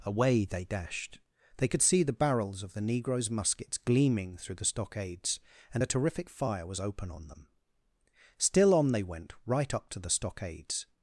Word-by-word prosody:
Away 115 +2 +3
they 90 -1 -7
dashed; 95 -3 -7 0.4
they 130 - +2
could 175 - -1
see 185 -1 +8
the 140 -4 -1
barrels 110 -10 0
of 95 -3 -13
the 105 - -7
negroes' 120 +1 -1
muskets 105 -6 0
gleaming 120 -8 +2
through - - -10
the - - -8
stockades, 95 -3 -2 0.3
and 120 - 0
a 130 - +2
terrific 160 +7 -1
fire 105 -11 -4
was 95 +2 -6
open 100 -1 -7
on 80 -1 -15
them. 75 0 -21 0.9
Still 195 0 +6
on 150 -6 +5
they 105 -3 0
went, 85 -2 -12
right 130 +1 0
up 115 - -5
to - - -9
the 90 -2 -11
stockades. - - -2
110 Hz, 180 wpm, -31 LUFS, 95-130 Hz, 0.9 s, see